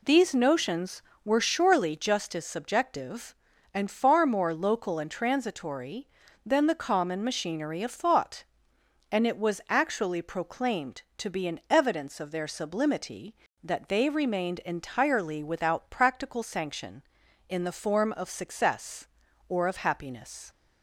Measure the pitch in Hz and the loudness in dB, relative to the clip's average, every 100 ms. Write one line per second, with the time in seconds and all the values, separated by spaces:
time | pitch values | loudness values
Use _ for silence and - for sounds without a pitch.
0 | - 320 359 262 254 330 - 170 180 - | 6 6 6 4 4 4 2 -2 -4 -10
1 | _ _ 208 226 - - 370 339 170 156 | _ _ 0 2 2 4 6 6 2 -2
2 | - 208 - 175 - 165 143 214 254 139 | 0 0 0 -8 -6 -10 0 0 0 -8
3 | 127 190 - _ _ _ _ 196 202 - | -10 -10 -14 _ _ _ _ -4 -4 2
4 | 262 320 302 208 170 160 196 226 214 160 | 6 6 4 2 0 0 0 0 0 -4
5 | 151 - 233 277 233 - 165 139 127 214 | -4 -2 0 0 -2 -8 -8 -6 -8 -10
6 | - _ - _ 214 277 294 320 - 196 | -12 _ -20 _ 0 2 4 0 2 2
7 | 180 180 233 - 180 160 151 165 233 - | 2 -2 -2 -2 -4 -4 -4 -4 -6 -2
8 | 349 311 - - - _ _ _ _ _ | 4 4 2 -12 -18 _ _ _ _ _
9 | _ 214 233 190 214 202 - 185 214 - | _ 0 2 2 -2 -2 0 0 0 -2
10 | 196 175 - 190 165 - 247 196 131 - | -2 -2 -4 -8 -8 -4 -2 -2 -4 -12
11 | _ - 208 180 180 165 _ 311 262 170 | _ -10 -8 -4 -4 -6 _ 4 4 -2
12 | 139 - 147 160 151 - 156 190 302 214 | -8 -10 -6 -6 -6 -6 -6 0 0 0
13 | - 98 202 _ _ _ 165 175 - 202 | -4 -12 -14 _ _ _ -6 -6 0 0
14 | 285 302 277 202 175 175 - 170 - - | 2 2 0 0 -2 -4 -6 -8 -4 0
15 | 294 254 165 151 151 165 165 165 _ - | 2 2 0 -6 -6 -2 0 0 _ 2
16 | 254 254 269 240 226 190 147 - 95 107 | 2 2 -8 -6 -4 -4 -4 -8 -12 -16
17 | _ _ _ _ _ 180 175 - 214 208 | _ _ _ _ _ -4 -4 -4 0 2
18 | 214 - 185 - 180 - 190 107 - - | 2 -2 -8 -8 -10 0 0 0 -10 -16
19 | - _ _ _ _ 180 180 185 175 147 | -18 _ _ _ _ 0 0 0 -2 -2
20 | 139 120 117 - - _ _ _ | -8 -12 -14 -18 -18 _ _ _